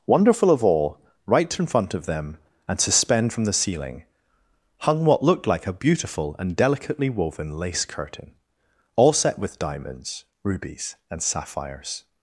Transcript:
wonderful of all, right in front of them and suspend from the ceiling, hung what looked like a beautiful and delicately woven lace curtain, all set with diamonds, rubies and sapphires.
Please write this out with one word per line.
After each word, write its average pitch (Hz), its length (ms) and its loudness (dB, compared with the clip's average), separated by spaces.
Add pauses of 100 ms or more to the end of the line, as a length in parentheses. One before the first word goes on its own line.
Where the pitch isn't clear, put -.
wonderful 190 460 6
of 127 120 4
all, 78 360 2 (260)
right 156 340 2
in 180 60 0
front 107 280 0
of 85 120 -6
them 78 320 -6 (300)
and 95 120 -4
suspend - 540 2
from 113 140 -2
the 104 80 0
ceiling, 71 520 -6 (760)
hung 156 260 2
what 147 180 6
looked 165 240 2
like 87 200 0
a 95 60 -4
beautiful 90 680 -2
and 92 160 -4
delicately 135 540 0
woven 80 440 -4
lace 85 320 -4
curtain, - 500 -12 (600)
all 135 180 8
set - 260 0
with - 200 -6
diamonds, 71 640 -8 (180)
rubies 85 540 -6 (140)
and 80 100 -8
sapphires. - 840 -8 (180)